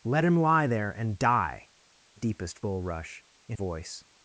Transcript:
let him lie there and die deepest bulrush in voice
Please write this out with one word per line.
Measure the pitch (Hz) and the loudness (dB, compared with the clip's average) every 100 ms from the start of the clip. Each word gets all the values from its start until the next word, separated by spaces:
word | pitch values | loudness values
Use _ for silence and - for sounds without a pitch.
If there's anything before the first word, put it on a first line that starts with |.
let | 110 147 | 0 2
him | 175 170 | 4 4
lie | 160 160 | 6 4
there | 147 113 104 | 4 0 -2
and | 98 113 101 | -2 -4 2
die | 120 120 85 58 - _ _ _ _ | 4 4 2 -6 -18 _ _ _ _
deepest | - 113 104 90 - | -4 -4 -4 -8 -6
bulrush | 104 95 90 82 80 - _ _ - | -4 -2 -4 -6 -10 -16 _ _ -12
in | |
voice | 110 95 80 76 - _ _ | -6 -4 -6 -10 -16 _ _